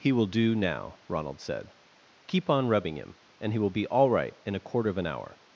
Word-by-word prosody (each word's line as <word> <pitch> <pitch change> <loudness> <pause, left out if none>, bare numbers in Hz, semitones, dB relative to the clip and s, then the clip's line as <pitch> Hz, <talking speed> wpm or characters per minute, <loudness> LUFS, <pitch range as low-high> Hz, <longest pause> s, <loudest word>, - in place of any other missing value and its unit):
"He 140 - +4
will 120 -4 +4
do 115 +3 +3
now," 95 -6 -2
Ronald 75 -3 -5
said. - - -7 0.5
"Keep 185 -2 -1
on 135 -4 +4
rubbing 105 -8 +2
him, 75 - -12 0.2
and 110 -1 -3
he 115 - 0
will 105 -1 +2
be 100 +2 -1
all 135 +5 +5
right - - +1
in 100 - -2
a - - -3
quarter 115 0 -1
of 100 - -4
an 95 - -1
hour." 80 - -7
110 Hz, 240 wpm, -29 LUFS, 95-120 Hz, 0.5 s, all